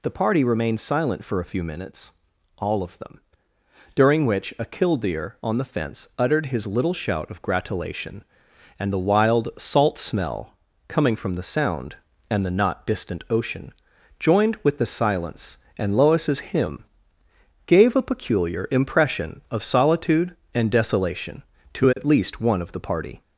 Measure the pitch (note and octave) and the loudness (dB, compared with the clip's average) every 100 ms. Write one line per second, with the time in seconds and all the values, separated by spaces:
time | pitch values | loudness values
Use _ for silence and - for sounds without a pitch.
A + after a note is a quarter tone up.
0 | A#2+ - G3+ F3+ B2 A2+ A#2 A2 - C#3+ | -6 -2 0 2 2 2 0 -2 -2 -2
1 | D3+ F#2 - F#2+ E2+ F#2+ E2 D#2 F#2+ - | 0 -4 -4 -4 -2 -4 -4 -6 -12 -14
2 | - _ _ _ _ _ G3+ G#3 F3+ - | -20 _ _ _ _ _ -4 -2 -4 -10
3 | - - _ _ _ _ _ _ - - | -18 -18 _ _ _ _ _ _ -6 4
4 | C3+ D#3 C3+ G2 - - A2+ - F3+ D3 | 4 6 2 0 -4 -10 -10 0 0 2
5 | G#2 D#2+ - - A2+ A#2 C3 - D2 - | 0 -4 -6 -6 -4 -2 -4 -6 -8 -10
6 | - - B2 D3+ D3 B2 G#2 G#2+ D#3+ F3+ | -16 -2 0 0 0 -4 -2 -2 -2 -2
7 | - E2 - G2 - F#2 - F#2+ D#2+ - | -4 -4 -4 -10 -2 -2 -2 -6 -6 -8
8 | - - _ _ _ _ - _ G2+ G2 | -12 -14 _ _ _ _ -20 _ -2 0
9 | F#2 G#2 A2 A#2 A2 - - D3 D3 - | 2 4 4 2 0 -10 0 2 2 0
10 | - G#2 E2 A1 - _ _ _ _ - | -6 -4 -4 -6 -12 _ _ _ _ 0
11 | C#3 A2 G2 F2+ - D3+ C#3 D2+ B1+ - | 2 0 -4 -6 -4 -2 -2 -4 -8 -16
12 | _ _ _ G#2 F#2 F#2 G2 - - G#2 | _ _ _ -2 0 0 0 -2 -4 -4
13 | - F2 - A2+ - - - - _ _ | -4 -10 -2 -2 -2 -10 -14 -20 _ _
14 | _ _ - F#3+ G#3+ G#3+ D3 C#3+ A#2+ - | _ _ 2 4 2 2 0 0 -4 0
15 | A2 F#2+ E2+ - - - _ - G2+ G#2 | 0 0 -4 -10 -16 -16 _ -6 0 4
16 | D3 D#3+ - C#3 - E3 F2+ C#2+ - _ | 4 4 0 -2 -2 -4 -2 -6 -16 _
17 | _ _ _ _ _ _ - F3 A#3 C4 | _ _ _ _ _ _ 4 6 6 4
18 | - B3 - G#2 E2+ F2 G2 C3 C3+ E3+ | -2 -8 0 0 0 -2 0 0 2 2
19 | D3+ - D#2+ E2 _ A2 - B2 C#3+ E3 | 2 0 -8 -10 _ -6 0 2 4 2
20 | - D#3+ F3+ - _ A#2+ A2+ A#2 A2 G2+ | 2 0 0 -8 _ 0 2 2 2 0
21 | F2+ D#2 - - _ _ - - C3 B2+ | 0 -4 -10 -14 _ _ -18 2 2 2
22 | D3 D3 F#2 - A2+ F#2+ E2+ F2+ - E2+ | 4 2 2 -2 0 0 -2 -8 -6 -6
23 | B1+ - _ | -6 -14 _